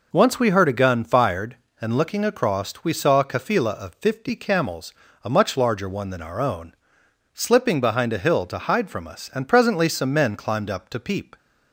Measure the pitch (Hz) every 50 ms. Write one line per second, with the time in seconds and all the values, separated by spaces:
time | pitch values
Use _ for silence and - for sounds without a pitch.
0 | _ _ - 160 220 254 - - 247 220 175 196 180 143 123 107 131 131 123 117
1 | 110 - - 151 135 101 87 92 104 120 - _ _ _ _ _ 117 110 117 127
2 | 165 - - 208 208 214 208 - - 110 98 98 98 - - - - 170 156 -
3 | - 147 139 139 135 - - 123 - - 214 185 123 110 98 - 104 92 _ _
4 | - 214 214 - _ - 117 - - - 202 185 151 98 85 82 - - _ _
5 | _ _ _ _ _ 104 131 180 220 - - 135 123 120 110 95 98 95 92 104
6 | 101 95 92 87 80 82 87 107 139 135 98 82 82 85 _ _ _ _ _ _
7 | _ _ _ _ _ _ _ - - - 226 254 254 247 180 139 120 113 107 127
8 | 123 113 113 98 92 156 170 110 92 104 - 90 - - 185 233 220 - - 95
9 | 82 80 82 - - - - 131 131 - - - 233 233 196 165 165 160 - -
10 | 139 131 139 156 147 113 104 - - - 107 107 104 95 98 92 _ _ - 120
11 | _ - 202 156 - _ - _ _ _ _ _ _ _